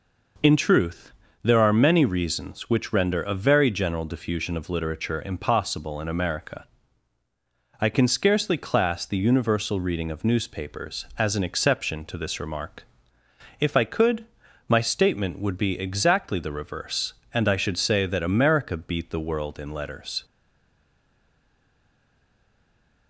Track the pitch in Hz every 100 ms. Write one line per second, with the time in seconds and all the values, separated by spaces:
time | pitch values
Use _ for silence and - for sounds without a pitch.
0 | _ _ _ _ 151 151 - 170 85 -
1 | - - _ _ 113 117 107 107 143 175
2 | 123 90 85 - 80 - - 113 - 104
3 | 92 87 101 98 110 147 139 101 90 82
4 | 82 82 - 85 - 85 80 85 80 80
5 | - 78 92 92 - 117 95 87 78 76
6 | 80 85 90 78 - - - _ _ _
7 | _ _ _ _ _ _ _ _ 110 -
8 | 127 - 196 208 - 165 - 120 90 85
9 | - 98 104 131 113 107 - 98 90 82
10 | 80 78 113 120 - - 73 - 71 -
11 | - - 107 104 90 - 143 131 - 78
12 | 78 85 80 - 80 76 76 - - _
13 | _ _ _ _ - - 151 131 113 -
14 | 233 233 - _ _ _ _ 117 117 -
15 | 190 117 95 76 101 92 101 92 95 98
16 | 170 190 - 95 78 73 76 80 - -
17 | - - _ 120 104 98 - 90 - 104
18 | 95 92 87 104 143 156 - 85 - 85
19 | - 82 80 78 73 71 73 76 73 71
20 | - - - _ _ _ _ _ _ _
21 | _ _ _ _ _ _ _ _ _ _
22 | _ _ _ _ _ _ _ _ _ _